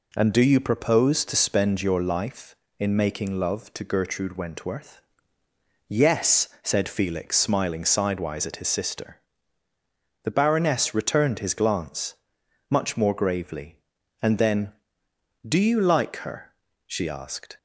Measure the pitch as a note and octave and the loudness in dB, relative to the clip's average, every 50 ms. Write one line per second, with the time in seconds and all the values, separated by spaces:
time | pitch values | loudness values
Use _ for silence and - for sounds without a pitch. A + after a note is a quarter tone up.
0 | _ _ - G#2+ G#2+ A2 G2 A#2 B2 C#3 C#3 C3 C3 - A#2 - - - A2+ A2+ | _ _ 0 2 2 4 6 6 6 6 6 4 4 0 -2 -2 2 4 4 6
1 | B2+ C3+ D3+ - - - - G2+ - - - G2+ G2+ G2+ G2 F#2 G2 G2 F#2 F2+ | 6 4 2 0 -2 -2 -2 -2 -2 2 2 2 2 2 0 0 0 0 2 2
2 | F2+ F2+ E2+ F2 G2 B2+ - - - - - _ _ _ _ _ G#2 G2+ G2+ G#2 | 0 0 -2 -2 -4 -6 -10 -14 -20 -20 -20 _ _ _ _ _ -2 0 2 2
3 | G#2 G2+ - - G#2+ G2 F#2+ F#2 F#2 F2 G2 A2 - - _ - G#2 - G2 F#2+ | 2 0 0 -2 -4 -4 -2 -2 -2 -2 -2 -4 -8 -16 _ -12 -6 -2 0 0
4 | F#2 - - - G2 F#2 F2+ F2+ F2+ E2+ D#2 - - F#2 F2 - - - - - | 0 -2 -4 -6 -6 -6 -6 -6 -8 -8 -8 -8 -8 -8 -8 -8 -12 -18 -20 -20
5 | _ _ _ _ _ _ _ _ _ _ _ _ _ _ _ _ _ _ G#2 A2 | _ _ _ _ _ _ _ _ _ _ _ _ _ _ _ _ _ _ 2 4
6 | C#3 D#3+ E3 A2 - - - - - - - - _ - - G2+ F#2+ - - - | 4 4 4 2 0 0 0 0 0 -4 -10 -12 _ 0 0 0 0 0 -2 -2
7 | G2 F2 E2 D#2+ - - - - - - G#2 G2 F#2+ F2+ E2 E2 E2+ - - G#2+ | -2 -2 -2 -6 -6 -2 -2 -2 0 2 0 0 0 -2 -4 -4 -2 0 0 2
8 | G2+ G2+ G2 F2+ F2 D#2 D2+ D#2 - - - - F2 - - G#2 F#2 - - - | 0 -2 -2 -2 -4 -6 -4 -4 -6 -6 -8 -6 -4 -4 -4 -4 -4 -6 -8 -10
9 | - - - _ _ _ _ _ _ _ _ _ _ _ _ _ _ _ _ _ | -12 -16 -16 _ _ _ _ _ _ _ _ _ _ _ _ _ _ _ _ _
10 | _ _ _ _ _ A2 - - C#3+ D3+ D#3 D#3+ E3+ D#3+ C3+ - - - - G#2+ | _ _ _ _ _ -2 0 2 2 2 2 2 2 0 0 0 -2 0 -2 -2
11 | - - - D3+ D3+ C#3 A2 - G#2 F#2 - - A2 A2 G#2+ F2+ E2 C#2+ - - | 0 2 2 2 2 2 0 -2 -4 -6 -2 0 2 2 2 0 -4 -8 -10 -10
12 | - - - _ _ _ _ _ _ _ _ _ _ _ C#3 C#3 - - - A#2+ | -10 -10 -12 _ _ _ _ _ _ _ _ _ _ _ -2 -2 -2 -2 -2 0
13 | G#2+ G2+ G2+ - G#2 F#2+ F2+ F2+ E2+ - - D2 D2 E2 - _ _ _ _ _ | 0 0 2 2 0 0 0 -2 -4 -6 -10 -10 -10 -12 -18 _ _ _ _ _
14 | _ _ _ _ - A2 A2 G2+ A2+ A2 G#2+ G#2 G#2 G2 _ _ _ _ _ _ | _ _ _ _ 0 0 4 4 4 2 2 0 -4 -6 _ _ _ _ _ _
15 | _ _ _ _ _ _ _ _ - A2+ B2+ F3+ G3+ A3 A#3 A3+ G3 F3+ E3+ C#3+ | _ _ _ _ _ _ _ _ -4 0 2 2 4 2 2 2 4 4 4 4
16 | A2+ - - - - - - - - _ _ _ _ _ _ _ _ _ - - | 2 -2 -6 -10 -10 -10 -10 -12 -14 _ _ _ _ _ _ _ _ _ -6 -4
17 | F2 D#2 D2 C#2 C2+ - - - - - - _ | -4 -4 -4 -8 -10 -10 -12 -12 -12 -16 -20 _